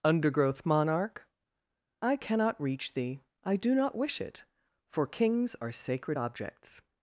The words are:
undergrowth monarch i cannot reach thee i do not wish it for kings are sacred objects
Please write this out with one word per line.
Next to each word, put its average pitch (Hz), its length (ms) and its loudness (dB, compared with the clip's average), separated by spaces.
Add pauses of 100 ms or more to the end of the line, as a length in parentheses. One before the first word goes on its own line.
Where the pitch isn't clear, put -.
undergrowth 147 600 2
monarch 156 600 2 (720)
i 254 140 2
cannot 220 440 0
reach 135 340 -4
thee 127 260 -4 (240)
i 190 120 0
do 233 200 2
not 269 200 0
wish 269 240 -4
it - 260 -8 (420)
for 151 180 0
kings 233 560 0
are 117 100 -6
sacred 131 480 -4
objects - 680 -8 (200)